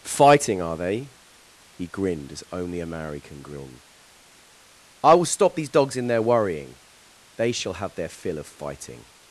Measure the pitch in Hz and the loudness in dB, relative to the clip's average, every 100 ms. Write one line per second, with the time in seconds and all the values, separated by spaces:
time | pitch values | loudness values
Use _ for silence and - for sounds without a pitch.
0 | - - 143 147 - 95 85 80 87 107 | -8 6 8 8 4 -2 -2 -2 -2 -4
1 | 139 - - - - - - - 87 - | -6 -18 -20 -20 -20 -20 -20 -12 -10 -4
2 | 95 80 67 73 - 90 90 87 82 82 | -2 -4 -8 -16 -12 -8 -6 -6 -8 -8
3 | 78 73 - 71 69 71 67 62 - - | -10 -12 -14 -18 -14 -14 -14 -20 -20 -20
4 | - - - - - - - - - - | -20 -20 -20 -20 -20 -20 -20 -20 -20 2
5 | 143 170 165 - 185 165 147 156 139 131 | 6 6 4 2 2 2 0 2 2 -2
6 | 120 117 113 120 101 78 65 62 - - | 0 0 4 2 2 -4 -10 -18 -20 -20
7 | - - - - 117 120 104 90 95 - | -20 -20 -20 -4 -4 -2 -8 -8 -8 -8
8 | 82 - 95 78 69 - 73 69 - 60 | -10 -8 -8 -8 -10 -12 -10 -10 -16 -18
9 | 55 - - | -20 -20 -20